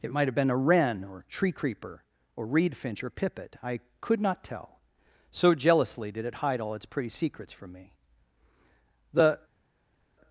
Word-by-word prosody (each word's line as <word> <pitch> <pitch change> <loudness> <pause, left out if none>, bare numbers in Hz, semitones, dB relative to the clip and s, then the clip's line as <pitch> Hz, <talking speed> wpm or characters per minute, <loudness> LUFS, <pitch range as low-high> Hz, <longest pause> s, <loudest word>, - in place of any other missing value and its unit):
It - - -7
might 145 +1 +2
have 130 - -2
been 135 -1 +3
a 125 - +2
wren, 135 - +4
or 95 -1 -15
tree 195 -2 0
creeper, 140 -9 -6 0.3
or 115 - -6
reed 160 +9 +2
finch, 115 -5 -7
or 125 - -5
pipit; 195 - -6
I 125 -1 -5 0.2
could 225 0 +1
not 195 -3 -1
tell, - - -12 0.5
so 175 -1 +6
jealously 150 -8 +3
did 110 +2 -7
it 120 - -7
hide 140 -4 0
all 110 -1 -5
its 105 - -10
pretty 135 -5 -5
secrets 160 +6 -5
from 95 -2 -16
me. 95 +1 -21 1.2
The 155 -2 +6
130 Hz, 175 wpm, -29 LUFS, 110-160 Hz, 1.2 s, so